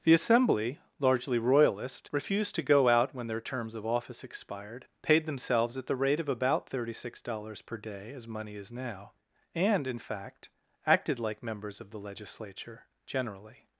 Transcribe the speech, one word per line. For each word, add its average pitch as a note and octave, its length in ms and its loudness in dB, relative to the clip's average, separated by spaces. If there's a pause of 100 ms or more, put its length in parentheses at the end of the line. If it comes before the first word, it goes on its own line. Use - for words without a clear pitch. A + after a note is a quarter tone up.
The D#3+ 100 8
Assembly, D#3 640 4 (200)
largely C3 380 4
royalist, B2 720 4
refused G3 440 -2
to D#3 80 -2
go C3+ 260 6
out A#2+ 240 4
when B2 140 -6
their A2+ 120 -4
terms A2+ 360 -6
of G#2+ 100 -8
office A#2 380 -4
expired, G#2+ 640 -12 (160)
paid D#3 240 4
themselves A#2+ 500 0
at C3 80 -8
the C#3 100 0
rate C3+ 240 2
of D3+ 80 -4
about C3 400 0
thirty A#2 260 -4
six - 280 -10
dollars A2 400 -6
per - 160 -8
day G#2 340 -8
as B2 160 -12
money G#2+ 280 -8
is G2+ 180 -10
now, A#2 400 -8 (420)
and, F3+ 320 2
in B2 120 -4
fact, - 500 -10 (380)
acted D#3 320 2
like A2 240 -2
members G#2 400 -6
of G2+ 80 -16
the G#2+ 80 -10
Legislature G#2 840 -10 (220)
generally. A2 600 -6 (120)